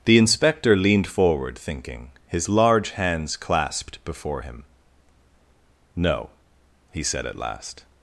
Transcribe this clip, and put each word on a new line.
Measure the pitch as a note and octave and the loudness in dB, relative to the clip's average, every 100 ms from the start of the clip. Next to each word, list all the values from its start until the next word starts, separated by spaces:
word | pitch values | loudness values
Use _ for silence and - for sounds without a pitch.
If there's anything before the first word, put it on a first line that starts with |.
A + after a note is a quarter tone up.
The | - A2+ | 6 6
inspector | A2 - D3+ D#3 A#2+ | 6 4 2 2 2
leaned | G2 G2 G#2 F#2 | 4 4 2 0
forward | - F2+ D2+ C2 B1 | 2 2 2 -4 -10
thinking, | - C#2+ - A#1+ B1 _ _ | -12 -10 -12 -16 -18 _ _
his | F2 E2 | -6 0
large | G#2 A#2 A2+ G2+ | 4 4 4 0
hands | - F2+ E2 D#2 - | -4 -4 -4 -6 -10
clasped | - E2+ C#2+ - - - | -2 -2 -2 -8 -12 -14
before | - D#2+ D2+ C#2+ | -14 -10 -8 -8
him. | B1+ A#1 B1 _ _ _ _ _ _ _ _ _ _ _ _ F2 | -10 -16 -20 _ _ _ _ _ _ _ _ _ _ _ _ -2
"No," | E2+ B1 A1 _ _ _ _ _ _ | -2 -2 -8 _ _ _ _ _ _
he | D#2+ | -8
said | D2 C2 A#1+ | -6 -6 -8
at | G1+ | -8
last. | A#1 G#1+ - - _ _ | -10 -10 -16 -20 _ _